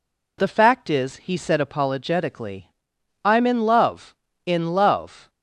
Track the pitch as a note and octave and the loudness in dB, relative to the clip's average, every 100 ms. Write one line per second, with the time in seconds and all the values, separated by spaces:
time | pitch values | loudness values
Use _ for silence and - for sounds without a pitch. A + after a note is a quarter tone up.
0 | _ _ _ _ F#3+ - A3 B3+ - D3 | _ _ _ _ -4 4 2 2 -2 -4
1 | C3 - - F3+ - D#3 C#3 D3+ C#3 C3+ | -4 -10 -8 -8 -2 -2 -2 -4 -4 -4
2 | B2+ E3+ D#3 - A2 F#2+ - _ _ _ | -4 -4 -4 -10 -12 -12 -18 _ _ _
3 | _ _ G3+ A3+ A#3+ B3 A3 A#3 D3 F2 | _ _ 0 2 2 0 2 2 2 -2
4 | - _ _ _ - F3 E3 F3+ G3+ G2+ | -20 _ _ _ -4 -4 -2 2 2 0
5 | E2 - _ _ | -6 -20 _ _